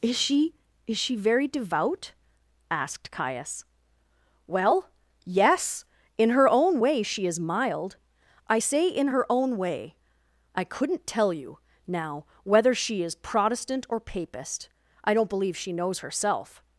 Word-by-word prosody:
"Is 240 +1 +1
she 295 +6 +3 0.3
is 225 -1 -2
she 255 - +1
very 230 +6 +3
devout?" 245 - -2 0.6
asked - - -4
Caius. - - -6 0.8
"Well, 195 - +2 0.4
yes, 200 - +3 0.3
in 225 +1 +5
her 270 +2 +7
own 285 +5 +5
way 250 0 +3
she 195 -1 -2
is 175 -1 -2
mild, 195 +2 -2 0.5
I 220 +1 +4
say 290 +9 +3
in 280 -6 +1
her 260 -2 +2
own 250 0 +2
way. 185 -2 -5 0.6
I 185 - -1
couldn't 325 - -3
tell 210 -5 +2
you, 150 -5 -12 0.3
now, 155 -4 -5 0.2
whether 220 +6 +6
she 210 -5 -1
is 165 -1 -5
Protestant 245 +4 -1
or 230 -1 -2
Papist; 180 -5 -8 0.3
I 210 - +3
don't 220 -2 +3
believe 195 -4 -2
she 185 - -6
knows 175 +1 -2
herself." 205 -1 -3
220 Hz, 145 wpm, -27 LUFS, 185-265 Hz, 0.8 s, her